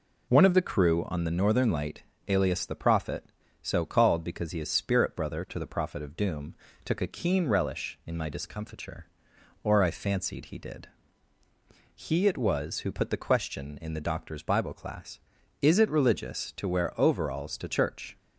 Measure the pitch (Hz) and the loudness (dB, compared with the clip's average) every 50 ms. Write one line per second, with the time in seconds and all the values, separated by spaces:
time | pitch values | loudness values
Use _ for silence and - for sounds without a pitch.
0 | _ _ _ _ _ _ 120 139 180 190 175 185 180 - - 107 90 85 82 85 | _ _ _ _ _ _ 6 8 8 8 6 4 2 2 2 4 6 6 4 2
1 | - - - 87 85 82 85 87 95 104 107 123 131 117 87 73 76 76 - - | 0 -2 -2 -2 0 0 0 2 2 2 2 2 2 2 0 0 -2 -4 -6 -10
2 | - _ _ _ _ - 98 98 95 92 90 - - - 80 - - 120 110 101 | -20 _ _ _ _ 0 2 2 4 2 2 0 -4 -8 -8 0 2 2 2 2
3 | - - 73 - _ _ _ _ _ _ _ _ _ - - 90 82 - - 120 | 2 -2 -6 -6 _ _ _ _ _ _ _ _ _ -2 -2 -2 -2 2 4 4
4 | 117 107 85 85 80 87 - - 87 78 90 82 76 - - - - - 120 123 | 4 4 4 2 -2 -6 -6 -6 -6 -4 -4 -6 -4 -2 -4 -6 -2 2 2 2
5 | 101 - _ - 80 76 78 80 - _ - 85 78 - - 85 78 76 - 76 | 2 2 _ -4 -4 -2 -2 -6 -6 _ -6 -6 -6 -4 -4 -4 -4 -4 -4 -8
6 | 73 71 78 - 104 98 78 73 73 - - _ - - - _ - - 113 - | -8 -8 -4 -2 -2 0 0 -4 -6 -10 -12 _ -20 -20 -20 _ -6 -6 -2 -2
7 | 95 87 - - - 170 185 185 175 139 104 90 78 69 65 - - - - _ | -2 -6 -6 -6 -2 0 0 2 2 2 2 2 2 0 -2 -6 -8 -10 -12 _
8 | _ 82 85 82 80 78 71 73 - - - 107 107 - - - - - - 85 | _ -6 -4 -4 -4 -4 -4 -6 -8 -8 -8 -10 -10 -10 -12 -14 -12 -12 -12 -14
9 | - _ _ _ _ _ _ _ - _ _ _ _ 110 104 104 95 87 - - | -16 _ _ _ _ _ _ _ -20 _ _ _ _ 2 4 4 4 2 0 -2
10 | - 101 98 92 - - - 67 - - - - - - - - - - _ _ | -2 -2 -2 -2 -2 -6 -8 -10 -12 -12 -14 -12 -10 -10 -12 -12 -14 -18 _ _
11 | _ _ _ _ _ _ _ _ _ _ _ _ _ _ - _ _ _ _ - | _ _ _ _ _ _ _ _ _ _ _ _ _ _ -20 _ _ _ _ -18
12 | - - 156 175 190 202 180 - 120 101 80 71 73 80 92 - - 98 - - | -4 0 0 2 2 2 0 2 0 0 2 0 -2 -4 -8 -6 -6 -6 -2 -2
13 | 113 - - - - - 131 120 - - - - 69 71 73 73 80 80 80 78 | -2 -2 -2 -6 0 0 0 0 0 -6 -8 -8 -8 -8 -10 -8 -6 -6 -4 -4
14 | 73 82 80 80 - - 80 73 - - 98 107 101 78 73 - - - - 92 | -2 -2 -4 -4 -4 -8 -10 -8 -2 0 0 0 0 -2 -10 -10 -10 -10 -10 -10
15 | - - - _ _ _ _ _ _ _ _ _ - 147 175 202 220 135 147 156 | -14 -16 -18 _ _ _ _ _ _ _ _ _ 2 4 6 4 2 4 4 4
16 | 135 123 101 - - 64 - - - - - - - 92 90 90 87 - - - | 4 4 2 2 -2 -10 -8 -8 -10 -10 -8 -6 -2 0 2 2 0 0 2 2
17 | 127 160 139 98 80 71 67 69 73 76 - - - 87 - - 123 - - - | 2 2 2 2 -2 -2 -2 -4 -6 -8 -8 -8 -8 -4 0 0 0 0 -2 -10
18 | - - - _ _ _ _ | -16 -16 -16 _ _ _ _